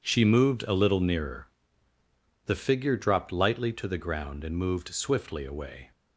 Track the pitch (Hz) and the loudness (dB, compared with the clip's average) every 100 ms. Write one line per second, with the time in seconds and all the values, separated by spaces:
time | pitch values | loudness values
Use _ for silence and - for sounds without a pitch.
0 | - - 107 117 135 120 - 95 101 95 | 0 4 6 6 4 0 -2 2 4 4
1 | 90 85 71 62 - _ _ _ _ _ | 2 0 -4 -10 -16 _ _ _ _ _
2 | _ _ _ _ - 101 - 131 139 120 | _ _ _ _ -4 -2 0 0 2 0
3 | - 95 - 90 98 113 120 113 104 90 | 2 2 0 2 2 2 -4 -4 -6 -4
4 | 82 78 71 73 80 85 92 90 - - | -4 -4 -6 -8 -6 -2 0 -2 -4 -8
5 | - 135 - 78 67 71 67 65 - _ | -2 -2 -2 -8 -8 -8 -10 -12 -20 _
6 | _ | _